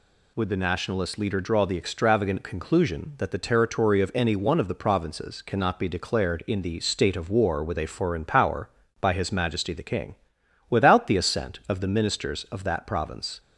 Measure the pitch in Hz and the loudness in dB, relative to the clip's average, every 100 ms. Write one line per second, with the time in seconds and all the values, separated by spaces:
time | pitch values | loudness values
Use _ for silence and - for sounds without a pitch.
0 | _ _ _ - 104 98 92 92 - 95 | _ _ _ -6 -2 0 0 0 -2 -2
1 | 87 - 104 95 87 110 95 90 - - | -2 -2 -2 -2 2 2 2 0 -6 0
2 | 113 107 98 95 - 95 - 165 143 73 | 4 4 2 -2 -4 -10 2 2 4 -2
3 | 151 143 104 98 - 117 113 - 110 98 | -8 -8 -6 -6 0 2 2 2 4 4
4 | 95 127 117 101 101 165 95 90 110 95 | 2 0 0 2 2 2 0 -2 0 0
5 | 80 - - - - 98 92 - 95 87 | -2 -8 -12 -12 -6 -2 -2 -2 -4 -4
6 | - 113 90 85 - 104 87 85 - - | -2 0 0 -2 -4 -4 -4 -4 -4 2
7 | 104 87 82 110 101 73 78 87 78 - | 2 2 0 2 2 2 -2 -4 -6 -4
8 | 92 82 78 135 92 73 - _ _ _ | -2 -2 2 2 2 0 -10 _ _ _
9 | 98 92 87 95 85 85 - 82 - 117 | -2 0 -2 -2 -2 -4 -6 -8 -6 -6
10 | 62 - _ _ _ _ _ 117 139 202 | -6 -14 _ _ _ _ _ 6 8 6
11 | - 98 - - 65 - - 95 92 104 | 4 2 2 -2 -8 -12 -6 -4 0 0
12 | 104 - - 76 - 95 95 82 - 87 | 0 -2 -6 -8 -8 -6 -4 -4 -4 -4
13 | 76 57 - - _ | -4 -8 -10 -12 _